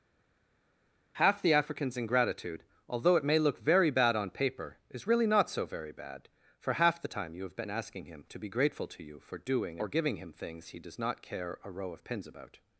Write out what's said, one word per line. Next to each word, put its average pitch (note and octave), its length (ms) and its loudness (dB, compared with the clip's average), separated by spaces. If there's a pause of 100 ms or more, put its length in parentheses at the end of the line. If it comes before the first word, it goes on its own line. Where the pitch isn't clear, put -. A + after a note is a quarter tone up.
(1160)
Half G3 240 4
the E3 140 4
African's C#3+ 420 0
ingratitude, A2 680 0 (260)
although C3 260 4
it D3 80 2
may D3 140 4
look D3+ 200 2
very E3 320 4
bad A#2+ 260 4
on G#2 120 0
paper, F#2+ 480 -4 (140)
is - 160 -10
really A#3 200 4
not G#3+ 220 4
so G#2 160 -2
very D#2+ 260 -8
bad; C#2 380 -12 (320)
for B2+ 140 -2
half E3+ 260 4
the - 80 -6
time E2+ 260 -4
you F2+ 100 -6
have F#2 120 -8
been G#2 140 -6
asking G2+ 340 -6
him D2+ 240 -14
to - 100 -12
be G2 120 -6
grateful A#2 380 0
to - 140 -14
you D2 180 -12
for - 180 -10
doing F#2 420 -2
or G#2+ 80 -2
giving D3 280 -2
him E2+ 180 -12
things E2 340 -10
he - 100 -12
does E2+ 200 -12
not - 240 -4
care F2+ 420 -6
a G#2 60 -10
row F#2 240 -6
of - 100 -18
pins G#2 220 -6
about. C#2 320 -16 (220)